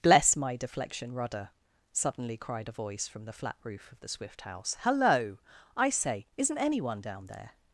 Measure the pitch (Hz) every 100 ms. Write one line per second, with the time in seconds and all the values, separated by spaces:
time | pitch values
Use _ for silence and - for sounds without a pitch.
0 | 170 180 - 151 135 123 127 - 127 -
1 | 120 123 120 104 98 _ _ _ _ -
2 | 147 - 120 113 - 117 113 113 107 101
3 | - 107 110 - 123 - 117 101 - -
4 | - - 104 - - 92 - - 240 277
5 | 254 135 107 98 _ - - - 269 -
6 | 143 104 - - 277 302 294 285 127 104
7 | 104 95 95 101 101 _ _